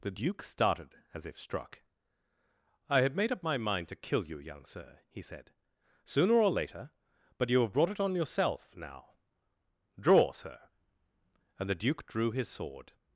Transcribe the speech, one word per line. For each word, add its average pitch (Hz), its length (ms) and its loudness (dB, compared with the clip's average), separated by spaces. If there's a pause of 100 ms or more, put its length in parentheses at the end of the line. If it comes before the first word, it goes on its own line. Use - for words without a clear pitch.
The 101 100 -4
duke 117 300 -4
started 87 480 0 (240)
as 80 120 -10
if 78 140 -10
struck. - 420 -8 (1080)
"I 139 140 6
had 135 120 0
made 180 160 0
up 220 120 -4
my 156 140 0
mind 101 320 -2
to - 180 -14
kill 110 180 0
you, 76 140 -8
young 71 260 -14
sir," 65 420 -14
he - 140 -14
said, 76 320 -16 (520)
"sooner 185 280 2
or 220 160 4
later; 101 400 -4 (480)
but 120 140 0
you 123 100 6
have 107 120 0
brought 165 180 4
it 202 80 -8
on 190 160 0
yourself 160 600 -2
now. 69 380 -14 (840)
Draw, 113 320 8
sir!" - 280 -12 (1000)
And 98 100 -2
the 92 120 -2
duke 123 260 -2
drew 113 240 0
his 120 180 -4
sword 67 440 -8 (220)